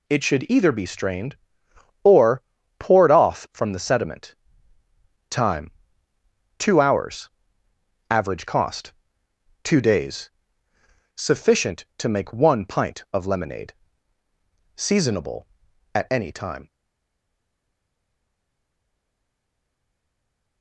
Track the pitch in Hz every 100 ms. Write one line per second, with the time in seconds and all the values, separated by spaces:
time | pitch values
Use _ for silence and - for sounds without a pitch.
0 | _ 147 - 139 147 254 180 110 90 -
1 | 98 90 120 - _ _ _ - _ _
2 | 202 180 113 131 _ _ _ _ - 185
3 | 165 160 101 - - - 110 92 - 127
4 | 87 - - _ _ _ _ _ _ _
5 | _ _ _ - 110 80 78 _ _ _
6 | _ _ _ _ _ _ - 170 143 110
7 | 50 - - _ _ _ _ _ _ _
8 | _ 113 98 90 - 139 95 - - _
9 | _ _ _ _ _ _ - 151 113 98
10 | 69 - - _ _ _ _ _ _ _
11 | _ - - 139 - 233 110 85 - -
12 | 123 101 92 110 156 120 95 - 104 -
13 | - 98 92 95 80 58 - _ _ _
14 | _ _ _ _ _ _ _ - - 202
15 | 139 95 71 57 - _ _ _ _ 107
16 | - 127 85 - 95 67 73 _ _ _
17 | _ _ _ _ _ _ _ _ _ _
18 | _ _ _ _ _ _ _ _ _ _
19 | _ _ _ _ _ _ _ _ _ _
20 | _ _ _ _ _ _